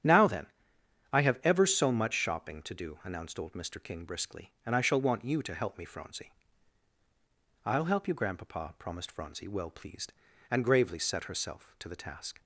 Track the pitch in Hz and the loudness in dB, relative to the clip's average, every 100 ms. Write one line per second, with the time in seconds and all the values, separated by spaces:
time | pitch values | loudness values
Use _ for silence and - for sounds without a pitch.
0 | 156 180 214 92 - _ _ _ _ _ | 8 8 8 2 -8 _ _ _ _ _
1 | _ 139 139 123 160 180 190 - 139 117 | _ 4 4 4 4 6 6 6 4 4
2 | 113 - - 82 - 78 - 92 85 76 | 0 0 -2 -2 -6 -12 -10 -8 -8 -8
3 | 92 87 82 - 80 85 82 - - 82 | -8 -8 -6 -8 -8 -8 -8 -10 -10 -10
4 | 85 87 - - - _ - 123 120 135 | -8 -6 -6 -8 -16 _ 0 2 2 2
5 | 131 113 120 151 - 87 104 - 82 76 | 2 0 -2 -2 -2 -4 -6 -6 -12 -12
6 | 78 - - _ _ _ _ _ _ _ | -12 -14 -16 _ _ _ _ _ _ _
7 | _ _ _ _ _ _ 107 131 165 202 | _ _ _ _ _ _ -2 0 2 0
8 | 190 170 104 90 - 85 78 - 92 87 | 0 -2 -2 -4 -8 -8 -8 -8 -8 -8
9 | - - 78 - 95 101 85 - - - | -8 -10 -10 -10 -6 -6 -6 -10 -14 -12
10 | - _ _ _ - 120 120 131 110 85 | -12 _ _ _ -2 0 4 4 4 0
11 | - 90 - - - - - _ 85 87 | -4 -4 -6 -6 -8 -10 -18 _ -12 -10
12 | 80 73 - - | -10 -10 -12 -12